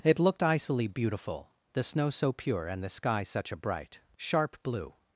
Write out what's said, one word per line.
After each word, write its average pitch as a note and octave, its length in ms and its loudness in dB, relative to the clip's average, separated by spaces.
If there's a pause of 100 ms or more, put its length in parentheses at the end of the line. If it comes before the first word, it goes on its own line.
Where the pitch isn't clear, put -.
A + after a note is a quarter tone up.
It D#3 140 6
looked F#3 240 4
icily D3 460 2
beautiful, G2+ 640 -2 (220)
the C3 100 0
snow D3 260 0
so C#3 220 0
pure G2+ 340 -2
and F#2 180 -4
the G2 60 -4
sky A2 320 0
such - 300 -4
a G#2 40 -6
bright, E2 440 -6 (180)
sharp - 460 0
blue! A2 300 -4 (220)